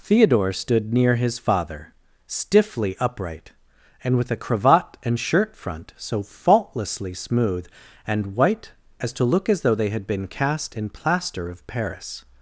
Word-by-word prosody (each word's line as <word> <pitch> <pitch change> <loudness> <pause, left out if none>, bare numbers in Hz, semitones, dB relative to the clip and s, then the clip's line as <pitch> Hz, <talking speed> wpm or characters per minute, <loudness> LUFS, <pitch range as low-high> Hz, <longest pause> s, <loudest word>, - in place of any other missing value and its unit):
Theodore 200 - +5
stood 110 +3 0
near 125 0 +4
his 120 0 0
father, - - -2 0.3
stiffly 125 - +2
upright, 95 -10 -5 0.5
and 125 0 +2
with 120 0 -1
a - - 0
cravat 130 - +3
and 120 -1 -1
shirt 195 - +1
front 80 +1 -10
so 110 -3 -4
faultlessly 105 - +1
smooth 95 -3 -1 0.4
and 105 -2 -3
white 215 +4 +2 0.3
as 120 -1 -3
to 125 - 0
look 180 - +1
as 205 -6 +2
though 120 -4 +4
they 110 -2 -1
had 110 -2 -5
been 95 -3 -4
cast 140 - -2
in 105 -1 -4
plaster 155 - -2
of 90 0 -15
Paris. - - -6
120 Hz, 155 wpm, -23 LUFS, 100-150 Hz, 0.5 s, Theodore